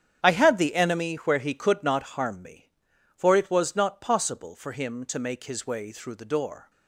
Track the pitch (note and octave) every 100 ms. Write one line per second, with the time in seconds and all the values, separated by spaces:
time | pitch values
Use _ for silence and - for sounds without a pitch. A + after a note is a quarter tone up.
0 | _ _ F3+ F3 D#4 G#3+ D3+ E3+ F3 E3+
1 | E3 D#3+ - C#3+ C#3 C3+ G3+ G3+ C#3+ C3+
2 | - - B2 F#2+ F2+ - _ _ _ _
3 | _ _ F3+ G3 G3 F3+ F3 G3+ G3 -
4 | - A3+ - B2+ E2 F2+ C#3+ B2 B2+ A#2+
5 | B2+ C#3 B2 B2 - B2 - A#2 G#2 -
6 | - G#2+ A2 D3+ C3 - - _